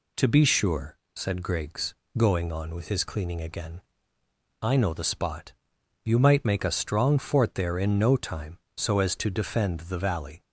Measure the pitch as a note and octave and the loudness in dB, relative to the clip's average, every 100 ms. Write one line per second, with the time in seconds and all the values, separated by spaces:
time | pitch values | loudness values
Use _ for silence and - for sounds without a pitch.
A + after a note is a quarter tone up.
0 | _ - B2 C#3+ D3+ - G2 D2+ C#2+ _ | _ 0 4 4 4 2 2 0 -4 _
1 | _ - - F#2 F2+ E2+ D2 - - - | _ -8 -4 -4 -2 -4 -4 -8 -10 -10
2 | _ A2+ A2 F2 E2+ D#2+ D#2+ E2+ - F#2+ | _ 0 2 2 -2 -4 -6 -8 -4 -4
3 | - G#2+ F2+ E2+ D#2+ F2 D#2+ E2+ _ _ | -4 -4 -4 -4 -6 -8 -10 -12 _ _
4 | _ _ _ _ _ _ A2 C3+ G2 D#2+ | _ _ _ _ _ _ 0 2 2 0
5 | E2 - E2+ D#2+ - _ _ _ _ _ | -6 -2 -4 -4 -14 _ _ _ _ _
6 | A2 A#2 C#3+ C#3+ A2 G2+ E2 - - G#2 | 0 4 6 4 2 0 0 -4 -2 0
7 | C3 D3 - C#3+ A#2 - F2 F2+ G2 G2+ | 2 2 2 2 2 0 -2 0 2 4
8 | A2 C3+ - D#2+ D#2 F2 _ - - G2+ | 4 2 0 -8 -8 -14 _ -8 0 2
9 | F#2+ - G#2+ F#2+ G2+ A#2 G2 E2 E2 F2+ | 2 0 -4 -2 -2 0 0 -2 -4 -2
10 | F#2+ E2+ C#2+ E2 _ | -2 -2 -6 -14 _